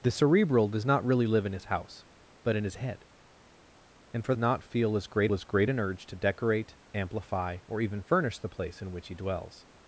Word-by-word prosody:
The 125 - +4
Cerebral 145 - +6
does 105 +2 -3
not 140 -2 +4
really 125 -2 +4
live 110 -1 +3
in 100 - -3
his 95 - -8
house - - -5 0.4
but 115 - +2
in 105 - -1
his 95 -2 -4
head, 125 +5 -7 1.1
and 115 -2 -4
for 130 - +3
not 115 +3 +2
feel 115 -3 0
as 105 0 -1
great 105 -1 +2
as 95 -3 0
great 100 +4 +3
an 130 -3 +1
urge 95 -3 -3
to - - -12
decorate, 110 +3 0 0.2
amplify 95 -3 -4
or 110 -1 -4
even 105 -3 -2
furnish - - +1
the - - -7
place - - -8
in 95 -1 -8
which 90 -1 -10
he - - -10
dwells. 95 -1 -7
105 Hz, 215 wpm, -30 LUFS, 95-120 Hz, 1.1 s, Cerebral